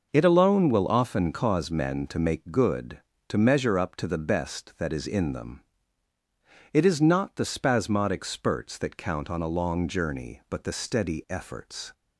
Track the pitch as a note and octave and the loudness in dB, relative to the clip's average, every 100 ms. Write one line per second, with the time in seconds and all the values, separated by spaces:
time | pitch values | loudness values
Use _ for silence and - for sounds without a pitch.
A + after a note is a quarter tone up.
0 | _ C#3+ F3 F3 F#3+ G3+ E3 A2 F#2 A2+ | _ 4 6 6 6 4 4 4 4 2
1 | B2+ G#2+ E2+ - A#2+ F2+ D#2+ D#2+ C2+ C#2 | 2 0 -2 0 0 0 0 -2 -2 -4
2 | C#2 E2 E2 D#2+ - A#2+ A#2 B1+ B1 - | -4 -2 0 0 -2 2 2 0 -8 -16
3 | _ _ _ G#2 A2+ C#3+ B2 F#2 F2+ - | _ _ _ 2 4 4 2 0 -2 -4
4 | F2 E2 D#2 F#2 C#2 - - _ D#2+ D2+ | -4 -4 0 -2 -2 -12 -16 _ -4 -4
5 | C#2 G2+ D#2+ B1+ A#1 C2 _ _ _ _ | -4 -2 -2 -4 -10 -16 _ _ _ _
6 | _ _ _ _ _ - _ D3+ F3+ D3 | _ _ _ _ _ -20 _ 4 4 4
7 | D#3 F3+ G3 - A#2 - C#3+ B2 G#2+ G#2 | 4 4 0 -6 -6 -2 2 2 2 0
8 | G2+ F2 - - A#2 C2+ - - D#2 - | 0 -2 -6 -4 -2 -4 -6 -8 -8 -6
9 | - D2+ D2+ E2+ E2 E2+ F2 E2+ E2+ F#2+ | -6 -4 -4 -4 -2 -2 0 0 -2 -2
10 | D#2+ C2+ B1 - _ - - - - A#2+ | -2 -4 -10 -16 _ -8 -6 -8 -4 -2
11 | F2 D#2 - F#2 - A#1+ _ - - _ | -2 -6 -6 -10 -10 -16 _ -16 -16 _
12 | _ | _